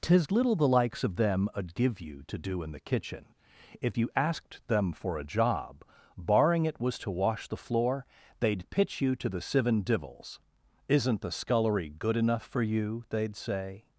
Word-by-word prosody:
'Tis 175 Hz, -2 st, +5 dB
little 235 Hz, +2 st, +4 dB
the 150 Hz, -6 st, +4 dB
likes 125 Hz, -2 st, +3 dB
of 105 Hz, -9 st, 0 dB
them 100 Hz, -2 st, +2 dB
'ud 90 Hz, -4 st, -6 dB
give 120 Hz, -5 st, +1 dB
you 75 Hz, -4 st, -12 dB
to -, -, -7 dB
do 90 Hz, +1 st, -4 dB
in 80 Hz, -, -8 dB
the 75 Hz, -, -11 dB
kitchen: -, -, -4 dB, 0.5 s
if -, -, -1 dB
you 115 Hz, -, +2 dB
asked 155 Hz, +3 st, -2 dB
them 105 Hz, -6 st, +2 dB
for 85 Hz, 0 st, -4 dB
a -, -, -6 dB
job, 75 Hz, -, -1 dB, 0.3 s
barring 155 Hz, -, +4 dB
it 155 Hz, -, -3 dB
was 125 Hz, 0 st, -1 dB
to 100 Hz, -, -5 dB
wash 95 Hz, +5 st, -1 dB
the -, -, -5 dB
floor, 125 Hz, +3 st, -1 dB, 0.3 s
they'd 105 Hz, -6 st, 0 dB
pitch 200 Hz, -6 st, 0 dB
you 130 Hz, -1 st, +3 dB
to 130 Hz, -, -3 dB
the 90 Hz, -2 st, -4 dB
Sivin 120 Hz, -3 st, +2 dB
Divils. -, -, -3 dB, 0.5 s
'Isn't 130 Hz, -6 st, +3 dB
the -, -, -6 dB
scullery 110 Hz, -8 st, +1 dB
good 110 Hz, +10 st, -2 dB
enough 115 Hz, -1 st, +2 dB
for 125 Hz, -, -3 dB
you?' 110 Hz, +1 st, -1 dB
they'd 110 Hz, -1 st, -2 dB
say. 95 Hz, +2 st, -5 dB
110 Hz, 190 wpm, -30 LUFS, 95-125 Hz, 0.5 s, Tis